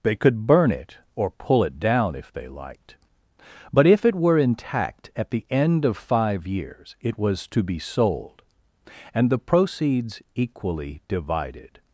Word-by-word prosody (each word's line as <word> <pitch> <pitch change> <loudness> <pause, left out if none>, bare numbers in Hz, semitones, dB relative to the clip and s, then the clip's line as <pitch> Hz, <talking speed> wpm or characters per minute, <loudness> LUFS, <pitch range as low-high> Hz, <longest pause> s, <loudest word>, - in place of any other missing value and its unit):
They 110 - +1
could 110 -1 +2
burn 165 +3 +7
it - - -9 0.2
or - - -1
pull - - +2
it 70 - -6
down 110 - +1
if 65 - -14
they - - -11
liked, 70 0 -16 0.7
but 140 +2 +6
if 205 +5 +7
it 235 - +5
were 170 -2 +3
intact 125 -6 -2
at - - -5
the 115 - -4
end 150 +4 +2
of 120 -7 +2
five 105 -7 -1
years, 95 -4 -8
it 115 -1 -4
was 105 -3 -2
to 115 - 0
be 90 -3 -5
sold, - - -2 0.7
and 120 +2 +3
the 130 - +2
proceeds 140 - 0
equally 85 -12 -6
divided. 80 -7 -6
115 Hz, 160 wpm, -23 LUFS, 90-140 Hz, 0.7 s, burn